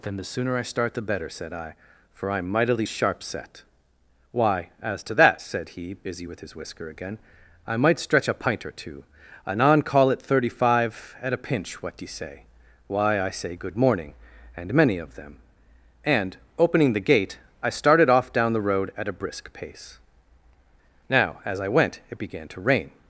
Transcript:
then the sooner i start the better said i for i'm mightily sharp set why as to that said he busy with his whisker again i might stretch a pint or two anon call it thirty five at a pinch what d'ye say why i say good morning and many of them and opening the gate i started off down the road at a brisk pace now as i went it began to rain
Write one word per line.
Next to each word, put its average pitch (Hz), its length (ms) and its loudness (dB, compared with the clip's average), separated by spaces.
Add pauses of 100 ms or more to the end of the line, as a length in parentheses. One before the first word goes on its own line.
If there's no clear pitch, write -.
then 98 140 -6
the 95 60 -8
sooner 127 340 -4
i 120 60 -2
start 120 300 -2
the 120 80 -4
better 98 280 -4
said 82 240 -10
i 82 220 -10 (380)
for 98 180 -4
i'm 92 180 -2
mightily 113 360 2
sharp - 380 -2
set - 420 -12 (680)
why 101 380 0 (120)
as 104 220 -6
to 110 120 -8
that 123 260 6
said 85 280 -8
he 90 240 -10
busy 87 320 -12
with 87 160 -12
his - 160 -18
whisker 80 340 -12
again 92 280 -10 (480)
i 113 120 -4
might 160 220 4
stretch - 280 2
a - 60 0
pint - 320 -2
or 76 60 -8
two 71 320 -14 (420)
anon 135 360 4
call 135 280 4
it - 120 0
thirty 123 280 2
five 120 720 0
at 123 120 -4
a 120 40 -4
pinch - 440 -6
what 87 160 -8
d'ye - 80 -10
say 71 380 -12 (440)
why 104 320 0
i 95 100 -2
say 87 260 -8
good 90 220 -8
morning 98 360 2 (420)
and 87 180 -8
many 131 240 4
of 80 180 -12
them 73 220 -16 (680)
and 104 320 -2 (220)
opening 165 340 4
the 104 80 0
gate 98 380 2 (240)
i 120 80 -2
started 147 400 4
off 127 220 4
down 117 200 0
the 113 80 0
road 98 360 0
at 104 120 -6
a 98 40 -6
brisk - 420 -10
pace - 460 -16 (1080)
now 117 360 2
as 98 160 -4
i 98 80 -4
went 117 320 2 (100)
it 95 80 -12
began 80 300 -10
to - 120 -14
rain 98 300 0 (200)